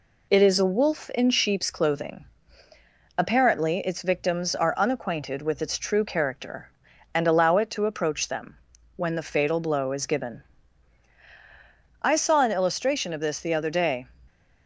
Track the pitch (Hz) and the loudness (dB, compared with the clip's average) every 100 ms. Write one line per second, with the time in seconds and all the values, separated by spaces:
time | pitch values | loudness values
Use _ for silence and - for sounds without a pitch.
0 | _ _ _ 196 202 190 190 190 294 302 | _ _ _ 4 6 4 0 2 0 0
1 | - - 247 240 - 196 - - 156 143 | -6 0 2 2 0 -2 -4 0 0 0
2 | - - - _ _ - - - _ _ | -6 -12 -20 _ _ -20 -20 -20 _ _
3 | _ - 180 240 254 - 160 180 190 170 | _ -4 2 4 4 4 0 0 -2 -4
4 | 180 185 185 175 175 - 165 - 208 254 | -2 0 0 -2 -4 0 0 2 0 0
5 | - 160 139 139 151 147 151 - - 208 | -4 -6 -4 -4 -4 -4 -4 -6 -2 -2
6 | 208 175 143 123 - - - _ _ - | 0 -2 -2 -4 -12 -14 -16 _ _ -20
7 | _ 165 165 165 165 185 220 - 208 214 | _ 0 4 4 6 4 2 -2 -4 -2
8 | 165 151 - 127 - - _ _ _ - | -2 -2 -6 -8 -10 -20 _ _ _ -6
9 | 170 165 156 151 147 165 160 147 131 139 | -4 -4 -2 -2 0 0 0 -2 -2 -4
10 | - 151 127 113 _ _ _ _ _ _ | -4 -4 -4 -12 _ _ _ _ _ _
11 | _ _ - - - - - _ _ _ | _ _ -20 -20 -20 -20 -20 _ _ _
12 | 247 302 - 311 247 190 185 - 254 285 | 0 2 2 4 4 2 0 0 -2 -2
13 | 180 156 156 147 170 160 156 165 170 123 | -4 -4 -4 -4 -2 -2 0 0 0 -2
14 | 131 - - _ _ _ | -8 -20 -20 _ _ _